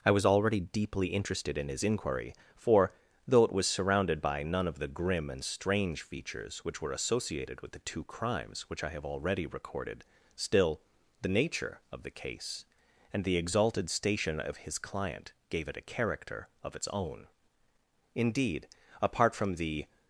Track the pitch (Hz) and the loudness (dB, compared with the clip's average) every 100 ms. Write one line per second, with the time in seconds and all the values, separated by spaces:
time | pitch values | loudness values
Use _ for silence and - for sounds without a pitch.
0 | 104 101 95 101 107 107 87 110 104 98 | 6 6 6 6 6 0 -2 -2 -2 0
1 | 92 95 98 95 - 73 71 67 101 107 | 0 0 -2 -2 -2 -4 -4 0 0 2
2 | - 64 60 - - - - 107 92 - | 0 -4 -6 -14 -20 -6 6 8 8 0
3 | _ _ - 123 110 95 92 - 95 101 | _ _ 4 6 6 4 0 0 4 4
4 | 92 78 76 71 76 90 90 71 73 71 | 4 0 0 -2 -2 0 0 -2 -8 -2
5 | 87 90 73 65 - - 95 101 95 78 | 0 0 -2 -6 -8 -6 0 2 0 -4
6 | - 69 - - 52 - 82 - 76 67 | -8 -10 -10 -10 -10 -8 -8 -6 -6 -4
7 | - 120 - 73 64 67 - - - - | 0 -2 -2 -6 -6 -10 -12 -12 -8 -8
8 | - - 117 101 55 - - - 76 76 | -10 -6 -4 -4 -6 -12 -10 -8 -6 -6
9 | 71 71 82 95 73 65 - 69 60 53 | -8 -4 -2 0 -2 -8 -8 -8 -8 -10
10 | - _ _ - - 101 85 76 _ _ | -16 _ _ -10 2 4 4 0 _ _
11 | _ _ 92 98 127 - - - _ 67 | _ _ 2 2 2 -2 -6 -10 _ -12
12 | - - 67 55 - - - _ _ _ | -12 -10 -10 -10 -10 -12 -14 _ _ _
13 | _ 101 95 87 85 104 110 110 82 - | _ -2 2 2 4 4 4 2 -2 -2
14 | 101 107 - 78 - - - - - 98 | 0 0 0 -2 -4 -8 -8 -8 -6 -4
15 | 98 57 - _ _ 85 76 - - - | -4 -6 -14 _ _ -4 -4 -10 -8 -2
16 | 110 73 - 55 - _ - - - 101 | -2 -2 -6 -10 -10 _ -10 -8 -4 -4
17 | 85 55 - _ _ _ _ _ _ _ | -4 -8 -16 _ _ _ _ _ _ _
18 | _ - 117 117 123 73 - - _ - | _ 0 0 2 0 -2 -8 -20 _ -2
19 | 101 - 113 - 101 85 80 78 67 _ | -2 4 4 4 -2 0 -2 -2 -8 _